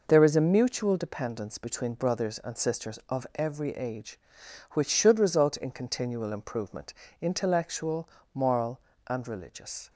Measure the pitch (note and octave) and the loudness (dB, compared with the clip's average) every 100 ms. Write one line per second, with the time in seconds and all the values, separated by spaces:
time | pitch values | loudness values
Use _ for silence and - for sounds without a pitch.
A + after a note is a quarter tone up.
0 | - D#3 D#3 D#3+ D#3+ G3 B3 - G#3 F#3 | 8 8 8 6 4 4 4 0 0 0
1 | E3 - B2 A2+ G#2+ - A#2 - A#2+ A#2+ | -2 -6 -6 -6 -10 -10 -8 -4 -6 -2
2 | B2+ A#2 A2 - - A#2 B2 A2+ A2 A2 | -2 0 -2 -4 -10 -4 -2 -2 -8 -14
3 | - B2+ - - D#3 D3 D3 - B2 A2 | -8 -8 -6 -6 -4 -4 -6 -6 -8 -8
4 | - - _ - - - - - C#3+ - | -14 -20 _ -20 -20 -20 -4 -2 0 4
5 | G#3 A3 G3+ D#3+ D3 - C3 - B2 - | 6 6 4 4 2 0 -10 -8 -8 -4
6 | B2 A#2 G#2+ G#2 - A#2 G2+ D2+ - - | -4 -4 -4 -6 -6 -6 -6 -10 -14 -20
7 | - _ E3+ F#3 F#3+ F3 E3 - D#3+ D#3+ | -20 _ -4 -2 0 0 -2 -6 -4 -6
8 | E3 - _ C3+ C3 B2 A#2 C3 _ _ | -8 -20 _ 0 2 2 0 -6 _ _
9 | - B2+ A#2+ G#2 D2 - - - - | -6 -6 -4 -10 -10 -16 -14 -16 -16